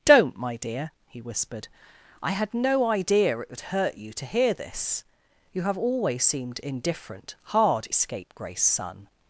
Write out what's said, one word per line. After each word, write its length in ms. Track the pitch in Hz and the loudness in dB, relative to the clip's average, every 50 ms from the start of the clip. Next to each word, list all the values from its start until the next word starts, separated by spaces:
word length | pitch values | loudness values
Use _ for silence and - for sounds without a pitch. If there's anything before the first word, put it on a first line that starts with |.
| _ | _
"Don't, 320 | - 294 262 175 127 - | 10 8 8 8 4 -2
my 200 | - 123 123 120 | -6 -6 -6 -6
dear," 340 | 113 - 117 113 127 151 156 _ _ _ | -6 -6 -6 -4 -4 -6 -8 _ _ _
he 140 | _ - 123 | _ -16 -12
whispered. 460 | 113 120 110 - - _ 127 110 - - - - - - - - - - - - - | -10 -8 -6 -6 -6 _ -8 -10 -10 -12 -18 -20 -20 -20 -20 -20 -20 -20 -16 -6 -4
"I 80 | 143 | -4
had 220 | 190 190 214 208 - | -2 -2 -4 -2 -2
no 320 | 233 247 269 269 269 247 | -2 0 2 2 2 2
idea 540 | 226 220 196 180 - 202 208 202 160 117 117 | 2 2 0 2 4 4 6 6 4 2 0
it 100 | 113 - | -6 -10
would 120 | 123 - | -12 -14
hurt 340 | - - 190 196 190 156 - | -8 -4 -2 0 0 0 -2
you 180 | - 107 107 107 | -6 -14 -12 -10
to 120 | - 135 | -10 -10
hear 280 | 127 - 233 262 240 185 | -4 0 2 2 2 2
this. 500 | - - - - - - - - - - _ _ _ _ _ _ _ _ _ _ | -2 -6 -8 -6 -6 -4 -4 -4 -6 -6 _ _ _ _ _ _ _ _ _ _
You 80 | 180 | -2
have 160 | 170 202 196 | -2 -2 -2
always 480 | 185 185 247 254 254 220 151 123 127 - | 0 0 0 0 2 0 0 0 2 0
seemed 340 | - - 135 123 123 120 - | 0 0 0 -4 -6 -8 -8
indifferent, 760 | - 143 135 123 - 175 165 - - - 101 98 - - - _ _ | -8 -6 -6 -2 -2 -4 -4 -4 -10 -14 -14 -14 -14 -18 -18 _ _
hard 440 | - - 220 226 185 131 110 - - | 0 2 4 4 6 4 2 -2 -2
scapegrace 720 | - - - - 123 101 87 _ - - 110 87 92 - | -2 -2 -2 -2 -4 -8 -8 _ -12 -12 -10 -10 -2 0
son. 460 | - - - - 95 87 95 98 101 _ _ _ _ | 2 2 2 0 -4 -8 -10 -14 -18 _ _ _ _